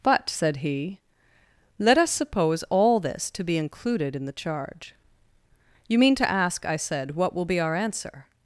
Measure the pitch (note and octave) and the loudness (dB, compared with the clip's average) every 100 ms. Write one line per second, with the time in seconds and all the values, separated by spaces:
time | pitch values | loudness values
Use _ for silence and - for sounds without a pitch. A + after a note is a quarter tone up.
0 | C4+ C4 - - D#3+ C#3 D3 C#3 D#3+ G3 | 4 2 0 -2 -2 0 -4 -4 -6 -10
1 | _ _ _ _ _ _ _ - G#3 C4+ | _ _ _ _ _ _ _ 0 4 4
2 | E4+ - D4 G3+ D#3+ D#3+ - F#3 A3 A3+ | 4 0 -2 0 2 0 0 4 4 4
3 | D#3 - - - F3 E3 D3+ - A#3 A#3 | 0 -4 -8 -6 -2 -2 -2 -6 -4 -2
4 | C#3+ C#3 C3+ - E3+ D3+ C#3 - - _ | -2 -4 -8 -8 -6 -6 -8 -12 -20 _
5 | _ _ _ _ _ _ _ _ _ A3+ | _ _ _ _ _ _ _ _ _ 4
6 | C4+ C4+ - F#3+ F3+ - - D#3 - D3 | 6 4 2 2 0 -2 -4 -4 -4 -6
7 | C3+ D3+ F3+ F3+ F3 F3+ D#3+ E3 A3 - | -4 -2 -2 -2 -2 0 0 -2 -4 -6
8 | - C3+ - _ | -12 -16 -20 _